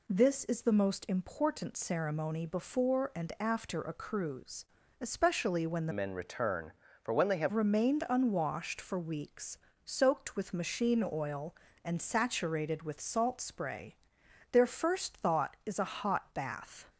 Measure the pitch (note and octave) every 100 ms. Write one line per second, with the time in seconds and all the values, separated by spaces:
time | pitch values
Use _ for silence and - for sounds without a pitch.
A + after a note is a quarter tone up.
0 | - F#3 C4 C#4 - A#3+ - G#3+ G3 F#3+
1 | - F#3 - - D4+ D4 F3+ - - E3+
2 | D#3 D3+ D#3 D#3+ E3 F3+ - B3+ B3+ C4
3 | C4+ - E3 - A3 A3+ - E3 - -
4 | - G#3 D#3+ C3 - - - _ _ _
5 | A#3+ - E4+ E4+ G#3 F3 D#3+ E3+ D#3+ G#2
6 | G2 F#2 F2 - A2+ F2+ D#2+ - - -
7 | - A#2 G3 F#3 - G#3+ G#3 G#3+ A#3+ D4
8 | - B3+ B3+ F#3+ D3+ D#3 - - - F#3
9 | D#3+ D3+ D3 - - - _ _ - -
10 | C4 D4 - - F#3 F3 E3+ - A#3+ A#3
11 | G#3 D#3 D3 C#3+ D#3 - - _ E3 E3+
12 | - A3 A#3 - E3+ D#3 D3+ D#3+ D#3 D3
13 | - A3+ A#3 B3 - - C#3+ G#2 F2+ -
14 | _ _ _ - - B3 B3 - D#4+ F#4
15 | - - F3+ D#3+ C#3 - - G3+ F#3 -
16 | G#3 F#3 - - C3+ - - - -